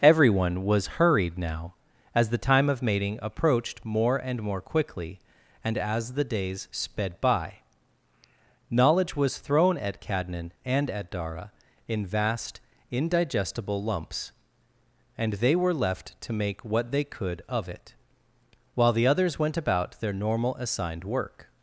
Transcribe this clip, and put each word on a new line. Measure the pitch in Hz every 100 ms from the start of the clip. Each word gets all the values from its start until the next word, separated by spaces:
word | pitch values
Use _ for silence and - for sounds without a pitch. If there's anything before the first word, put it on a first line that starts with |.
Everyone | 147 160 131 98 90 90
was | 98 104 - -
hurried | 170 131 87 87
now, | 85 80 85 _ _ _ _
as | 117 113
the | 117
time | - 135 143
of | 127
mating | 123 101 101 107
approached | 104 - 160 120 - -
more | 113 107 117 135
and | 131 123
more | 104 98
quickly | - 160 156 - 82 95 _ _ _ _
and | 113 107
as | 104 113 113
the | 127
days | 131 107 95 95 -
sped | - - - 98 90
by: | 127 104 82 - _ _ _ _ _ _ _ _ _ _ _
knowledge | 120 131 175 175
was | 147 139 -
thrown | - 147 185 165
at | 101 98
Cadnan | - 95 90 87 85 _
and | 123 135 143
at | 101 92
Dara | 90 80 80 98 _ _ _ -
in | 110
vast, | 95 107 107 117 - - _ _ _
indigestible | 120 160 170 165 110 92 - 104 101
lumps, | 107 90 82 - - _ _ _ _ _ _ _ _ -
and | 113
they | 101 120 175
were | 180
left | 160 98 92 - -
to | -
make | 110 104 98
what | 110 110 120
they | 139
could | 147 - 95 87 -
of | 123 92
it, | 90 - - _ _ _ _ _ _ _
while | - 120
the | 113
others | 120 151 180 -
went | 156 156
about | 147 90 - -
their | 107
normal | 98 107 113 123 -
assigned | 123 - 85 85
work. | 95 127 104 - - _